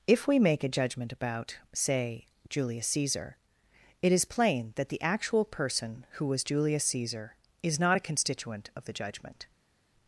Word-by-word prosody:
If 230 +6 +5
we 280 -1 +6
make 160 - +5
a 135 - +1
judgment 125 -2 -2
about 120 -3 -6 0.2
(say) 120 -4 0 0.2
Julius 120 -6 -2
Caesar, 140 -3 0 0.6
it 180 0 +5
is 180 -1 +6
plain 130 - +1
that 140 0 -4
the - - -5
actual 220 +1 +2
person 125 - -3
who 150 - -4
was 135 -2 0
Julius 150 0 +1
Caesar 115 -3 -2 0.3
is 165 -3 +1
not 175 +2 +5
a 190 - +2
constituent 135 - -2
of - - -13
the - - -8
judgment. - - -10
135 Hz, 160 wpm, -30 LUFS, 120-170 Hz, 0.6 s, we